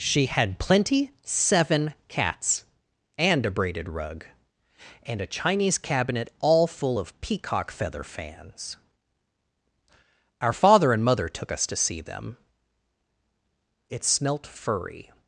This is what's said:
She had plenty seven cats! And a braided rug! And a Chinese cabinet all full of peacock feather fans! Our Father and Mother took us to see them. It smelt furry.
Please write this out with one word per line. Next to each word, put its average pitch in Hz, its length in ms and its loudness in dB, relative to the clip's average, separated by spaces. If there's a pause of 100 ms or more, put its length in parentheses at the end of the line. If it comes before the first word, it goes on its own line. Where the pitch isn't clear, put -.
She 143 220 2
had 110 320 0
plenty 269 540 2 (100)
seven 156 720 0 (140)
cats! - 580 -2 (540)
And 160 260 2
a 104 60 0
braided 90 360 -2
rug! 80 380 -8 (800)
And 120 180 -6
a - 60 -4
Chinese 196 500 0
cabinet 123 640 -2
all 165 260 6
full 127 340 -2
of 92 220 -6
peacock - 500 -4
feather 78 360 -6
fans! 78 720 -14 (1600)
Our 117 120 2
Father 185 400 8
and 110 100 4
Mother 120 240 4
took - 240 -8
us - 160 -2
to - 80 -8
see 85 260 -2
them. 110 360 -12 (1500)
It 127 160 -8
smelt 143 420 -2
furry. 87 640 -6 (160)